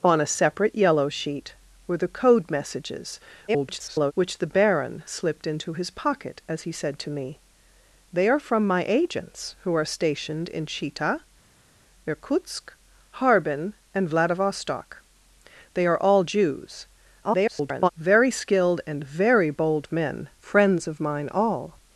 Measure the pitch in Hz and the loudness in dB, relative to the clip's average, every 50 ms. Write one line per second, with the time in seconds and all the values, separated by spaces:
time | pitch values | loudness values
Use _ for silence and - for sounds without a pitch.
0 | - 180 165 156 147 - - - 180 151 - - 196 220 - 220 196 180 156 147 | 6 6 4 4 2 -2 0 2 2 0 2 0 -2 -2 2 4 4 4 4 4
1 | 139 147 - - - 151 143 139 - - - - - - - - _ - 175 165 | 2 -2 -4 -6 -8 -6 -8 -8 -10 -14 -20 -20 -20 -20 -20 -18 _ -4 -2 -2
2 | 185 175 - - - 254 240 226 160 - 160 143 147 - - 135 - - - - | -2 -4 -4 2 6 6 6 6 4 -2 -4 -4 -4 -6 -10 -10 -10 -8 -12 -10
3 | - - - - - - - - - - 214 143 139 131 - - - - - 156 | -12 -14 -16 -16 -18 -20 -20 -16 -4 -2 -2 -2 -2 -4 -8 -12 -12 -6 -2 0
4 | 147 139 - 190 180 180 - - 175 151 - 190 202 214 185 151 131 120 113 - | 0 0 0 0 -2 -2 -2 -6 -6 0 2 4 4 4 4 2 -2 -4 -8 -14
5 | - - - - - 165 151 _ - 165 151 151 - 170 160 165 175 - _ - | -14 -12 -10 -4 -4 -4 -4 _ -6 -6 -6 -6 -6 -8 -8 -8 -8 -8 _ -4
6 | - 294 285 - - - - - _ - 160 156 - 170 160 - - 151 139 - | -4 -4 -4 -4 -8 -14 -14 -14 _ -10 -8 -8 -6 -10 -8 -4 -6 -6 -6 -6
7 | - 151 147 143 131 131 143 _ _ _ _ _ _ _ _ _ _ _ _ _ | -10 -8 -8 -8 -8 -10 -12 _ _ _ _ _ _ _ _ _ _ _ _ _
8 | _ _ - 175 185 220 262 302 - - 233 220 214 196 185 180 165 - 202 277 | _ _ -2 0 2 2 2 0 0 0 0 2 2 2 2 0 0 0 0 0
9 | 349 349 - 104 - - - - - - - _ - 185 170 160 151 - - - | 0 0 -4 -8 -8 -10 -16 -14 -14 -14 -14 _ -4 -2 0 0 0 -2 -4 -2
10 | 170 160 143 - - - 156 160 170 - - 160 156 147 - - 160 143 - - | -2 -2 -2 -2 -6 -8 -6 -6 -6 -6 -6 -8 -8 -8 -8 -8 -8 -8 -6 -4
11 | 151 170 247 330 _ _ _ _ _ _ _ _ _ _ _ _ _ _ _ _ | -2 -2 -2 -4 _ _ _ _ _ _ _ _ _ _ _ _ _ _ _ _
12 | _ 160 151 _ - - 277 370 - - - - _ - - _ _ _ _ _ | _ -8 -8 _ -4 -2 -2 -2 -2 -4 -14 -14 _ -16 -20 _ _ _ _ _
13 | _ _ - - 254 262 233 190 156 165 143 143 165 214 - _ _ _ _ 196 | _ _ -8 0 4 4 4 4 4 0 -2 -2 -4 -6 -8 _ _ _ _ -2
14 | 196 156 156 165 165 170 175 180 196 196 190 - - - 139 - - _ - - | -2 2 2 2 2 2 2 0 0 -2 -2 -4 -6 -6 -6 -6 -8 _ -20 -20
15 | _ _ _ _ _ _ _ _ _ - - - - _ _ 185 180 175 165 - | _ _ _ _ _ _ _ _ _ -20 -20 -20 -20 _ _ 0 2 2 2 2
16 | - 196 202 196 180 - - 208 202 151 135 - - - - - - _ _ _ | 4 4 6 4 4 2 2 2 2 2 0 -4 -10 -16 -16 -18 -18 _ _ _
17 | _ _ _ _ _ 202 - 185 196 226 - - 147 131 139 127 185 180 _ 165 | _ _ _ _ _ 0 2 2 2 0 0 -2 -4 -4 0 0 0 0 _ 0
18 | 151 180 202 226 254 269 - - - - 202 190 180 180 175 165 - 160 151 143 | 2 4 6 6 6 4 2 -2 -2 0 2 2 4 2 0 0 -4 -6 -8 -8
19 | 147 131 143 165 196 233 254 220 175 151 143 - 160 156 156 151 147 - 160 165 | -8 -8 -2 0 2 4 4 4 4 2 0 0 0 0 0 0 -2 -4 -2 -2
20 | 160 139 - - 147 - _ _ - - - 202 202 196 190 165 - - 151 - | -2 -2 -4 -6 -10 -14 _ _ -16 2 4 4 6 6 4 2 -2 -6 -6 -4
21 | 156 151 147 147 143 - - 185 220 226 185 127 135 165 - - _ _ _ | -4 -2 -2 -4 -6 -4 -2 0 0 0 0 -2 -6 -10 -14 -20 _ _ _